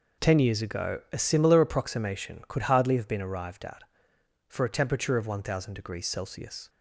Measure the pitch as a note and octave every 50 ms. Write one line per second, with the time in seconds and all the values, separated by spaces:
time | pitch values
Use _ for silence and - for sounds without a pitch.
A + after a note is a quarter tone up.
0 | _ _ _ _ - D#3+ D#3+ D#3 C3 A#2+ A2 G#2 A2 G#2+ - G#2 F#2 F#2 F#2 -
1 | _ _ - A#2+ - - - D#3 D#3 D#3+ E3 E3 D#3 D#3+ - C#3 - - - A#2+
2 | G#2+ G2+ G2 - - - E2+ - - _ - - - - C3+ B2+ B2+ B2+ C3 B2
3 | G#2+ - A2+ G2+ F#2+ F#2+ F#2+ F2+ F2 F2 - - - - - - - _ _ _
4 | _ _ _ _ _ _ _ _ _ _ - - C3 A#2 - - C#3+ A#2+ C#3+ B2
5 | - - C3 A#2 G#2+ A2 G#2 G2+ G2 - G2 F#2+ F#2 - G2 F#2+ - - F2+ F2
6 | - - - F2+ F#2 - - E2+ E2 E2 - - - - _ _